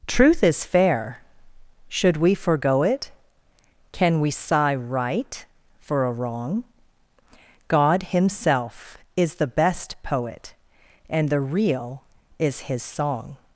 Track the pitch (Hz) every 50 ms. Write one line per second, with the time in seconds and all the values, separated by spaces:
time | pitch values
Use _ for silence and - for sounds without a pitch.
0 | - - - - 254 302 330 - - 175 147 - - - - 180 190 185 143 117
1 | 107 117 123 - - - - - - - - - - - _ _ - - - -
2 | - 185 160 151 165 180 202 - - 185 165 143 131 139 135 135 147 202 254 277
3 | - - - _ _ _ _ _ _ _ _ _ _ _ _ _ _ _ - -
4 | 190 170 170 156 151 151 - - - - 170 151 147 143 139 131 120 120 131 127
5 | 123 123 147 214 277 _ - - - _ _ _ _ _ _ _ - - 151 139
6 | 127 123 120 120 123 120 117 117 117 131 185 233 - _ _ _ _ _ _ _
7 | _ _ _ _ _ _ - - - - _ _ _ _ 165 151 143 147 170 185
8 | - - - 180 185 196 196 - - 165 139 127 120 117 - - - - - -
9 | _ _ _ - 175 156 - - 151 127 - 156 156 180 180 - - - - -
10 | - - 147 127 120 117 - - - - - _ _ _ _ _ _ _ _ _
11 | _ - - 160 156 143 147 143 139 135 151 196 220 190 135 127 120 120 131 139
12 | _ _ _ _ _ _ - - 165 147 127 - - - 135 120 - - - -
13 | 147 147 135 113 - 135 139 - _ _ _